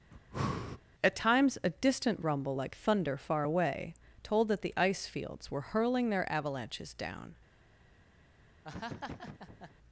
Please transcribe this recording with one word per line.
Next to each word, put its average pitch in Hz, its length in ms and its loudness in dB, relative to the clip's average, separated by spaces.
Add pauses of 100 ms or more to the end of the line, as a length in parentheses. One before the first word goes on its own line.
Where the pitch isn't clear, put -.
(1040)
At 190 120 4
times 254 460 6
a - 80 2
distant - 520 2
rumble 139 340 0
like 131 220 -4
thunder 165 420 2
far 151 280 0
away 160 520 0 (280)
told 214 260 2
that 208 120 2
the 185 160 -4
ice 185 300 2
fields - 420 -10
were 139 120 -4
hurling 240 480 0
their 196 220 0
avalanches 143 600 -6
down. 82 420 -8 (2500)